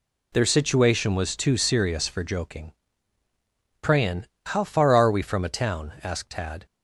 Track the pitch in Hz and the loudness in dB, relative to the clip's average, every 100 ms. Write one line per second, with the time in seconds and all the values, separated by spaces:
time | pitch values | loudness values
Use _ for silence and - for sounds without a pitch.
0 | _ _ _ - 117 151 143 131 120 113 | _ _ _ 0 2 2 2 4 4 2
1 | 110 95 92 - 147 120 - 123 92 80 | 0 0 -2 -2 0 0 0 0 0 -2
2 | - - 87 92 82 - 78 _ _ _ | -6 -6 -4 -6 -6 -12 -14 _ _ _
3 | _ _ _ _ _ _ _ _ - 147 | _ _ _ _ _ _ _ _ 0 2
4 | 104 90 - _ - 202 196 - 147 120 | 2 -4 -8 _ -6 -4 -2 2 6 6
5 | 117 101 - 101 87 - 120 85 78 - | 6 2 -2 -4 -4 -4 -4 -4 -10 -12
6 | 95 87 - - 80 82 - _ | -8 -8 -8 -10 -10 -10 -16 _